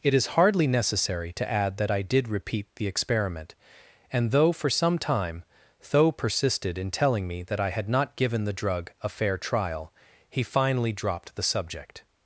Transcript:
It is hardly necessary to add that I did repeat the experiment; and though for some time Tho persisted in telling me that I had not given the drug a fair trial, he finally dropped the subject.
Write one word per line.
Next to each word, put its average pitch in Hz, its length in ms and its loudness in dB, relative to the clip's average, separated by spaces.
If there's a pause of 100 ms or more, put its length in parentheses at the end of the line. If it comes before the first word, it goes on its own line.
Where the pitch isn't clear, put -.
It 139 100 4
is 131 140 4 (100)
hardly 180 300 4
necessary 98 640 0
to - 160 -4
add 101 280 0
that 104 140 0
I 101 100 0
did 123 260 0
repeat 104 480 -4
the 104 120 -4
experiment; 95 680 -2 (560)
and 120 200 2
though 151 200 6
for 151 180 -2
some 170 280 2
time 87 460 -2 (480)
Tho 156 200 6
persisted 110 640 -2
in 95 140 -4
telling 117 360 0
me 87 160 -6
that 101 160 -4
I 98 100 0
had 101 200 -4
not 127 260 0
given 117 300 0
the 104 80 -2
drug 92 380 -2 (100)
a 107 80 -4
fair 98 280 0
trial, 85 560 -4 (360)
he 131 140 -2
finally 131 480 2
dropped 98 440 -4
the - 80 -4
subject. - 600 -6 (220)